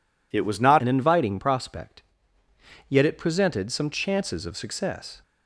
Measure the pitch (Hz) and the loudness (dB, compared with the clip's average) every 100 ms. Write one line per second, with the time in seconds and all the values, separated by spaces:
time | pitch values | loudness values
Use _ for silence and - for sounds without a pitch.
0 | _ _ _ 104 98 101 131 151 123 131 | _ _ _ -2 -2 2 6 6 4 2
1 | 135 175 117 98 139 131 - 87 - - | 2 2 0 -2 -2 -2 -6 -14 -16 -20
2 | _ _ _ _ _ _ - - _ 135 | _ _ _ _ _ _ -20 -20 _ 4
3 | 139 - 170 170 190 110 98 - 147 - | 4 0 -2 2 0 0 -4 -4 -4 -4
4 | - 196 - 85 82 - 110 - 185 87 | -2 -2 -2 -6 -8 -10 -10 -6 -6 -6
5 | - - _ _ | -14 -20 _ _